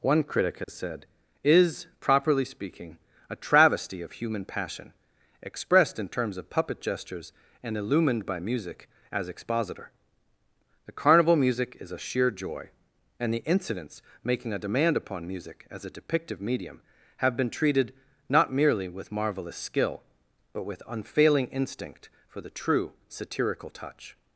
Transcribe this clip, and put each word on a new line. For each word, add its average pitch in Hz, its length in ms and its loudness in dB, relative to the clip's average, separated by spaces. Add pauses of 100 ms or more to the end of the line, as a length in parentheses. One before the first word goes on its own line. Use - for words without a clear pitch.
One 147 220 4
critic 95 340 0
has - 160 -10
said: 82 320 -8 (380)
"is, 165 420 6 (140)
properly 139 440 4
speaking, 87 540 -10 (320)
a 110 60 -6
travesty 135 640 4
of 85 120 -8
human 110 320 -4
passion, - 480 -8 (500)
expressed - 560 2
in 98 100 -6
terms 110 280 -4
of 87 120 -10
puppet - 320 -2
gestures 92 500 -6 (300)
and 113 160 -4
illumined 120 480 2
by 92 140 -4
music 95 500 -6 (220)
as 98 160 -2
expositor. 101 640 -4 (960)
The - 60 -16
carnival 165 440 6
music 127 460 0
is 90 100 -10
a 87 60 -8
sheer 127 320 0
joy, 90 400 -8 (500)
and 117 140 0
the 117 100 -6
incidents 104 560 -4 (240)
making 123 300 -2
a 92 100 -6
demand 135 320 2
upon 87 320 -4
music 87 420 -10
as 98 160 -10
a 92 60 -6
depictive 107 480 -6
medium 98 420 -6 (360)
have 127 180 2
been 120 160 0
treated 135 420 0 (360)
not 147 240 4
merely 131 340 2
with 90 240 -10
marvelous 104 460 -4
skill, 98 460 -2 (500)
but 101 100 -6
with 95 240 -8
unfailing 135 600 2
instinct 117 640 -6 (200)
for 98 140 -10
the - 80 -12
true 113 420 0 (160)
satirical 104 640 -4
touch. - 480 -16 (180)